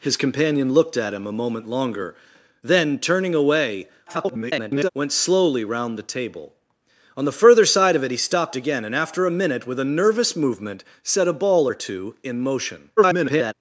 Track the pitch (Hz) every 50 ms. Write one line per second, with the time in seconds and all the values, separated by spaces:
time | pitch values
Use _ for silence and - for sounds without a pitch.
0 | - 143 127 - - 135 120 135 156 156 147 143 135 131 131 156 160 160 - 127
1 | 110 104 101 98 101 104 104 110 120 120 113 113 110 107 120 131 135 123 104 101
2 | 95 82 - - _ _ _ _ _ _ _ _ - 120 180 180 160 151 143 -
3 | - - 180 185 190 185 170 151 143 143 147 156 147 117 101 95 90 - _ _
4 | _ - - 175 - 196 127 110 113 123 160 135 110 101 139 139 165 185 _ 139
5 | 143 143 - - - 170 185 190 185 165 135 120 110 104 117 120 120 117 113 107
6 | 104 - - 131 123 107 - 85 73 71 _ _ _ _ _ _ _ _ _ _
7 | _ _ _ 135 139 143 135 - 208 233 240 220 202 - - 196 190 185 175 147
8 | 131 123 123 117 - - - 175 165 - - 131 123 151 143 127 107 107 120 147
9 | 160 156 - 180 185 180 170 180 196 165 127 120 - 120 127 127 135 135 147 165
10 | 196 214 220 233 233 - - 170 147 131 113 101 104 104 101 95 - - - _
11 | _ - - 196 180 175 165 131 190 202 185 175 147 127 104 - - - 101 92
12 | 95 107 - _ - 127 120 120 127 135 135 127 - - 90 78 73 _ _ 220
13 | 208 185 175 180 160 123 139 156 - - - _